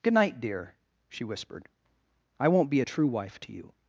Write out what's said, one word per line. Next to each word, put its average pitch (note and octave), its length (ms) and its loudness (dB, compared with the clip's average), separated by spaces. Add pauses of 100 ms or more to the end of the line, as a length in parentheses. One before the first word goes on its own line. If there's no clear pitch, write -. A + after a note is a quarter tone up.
"Good A#3 100 4
night, G3+ 260 2
dear," G2+ 360 -6 (340)
she - 140 -10
whispered. G#2+ 440 -10 (720)
"I C#3 80 2
won't E3+ 220 4
be C#3 120 4
a B2+ 40 2
true D3+ 240 0
wife G2+ 340 -4
to A2 100 -16
you." F2+ 220 -16 (140)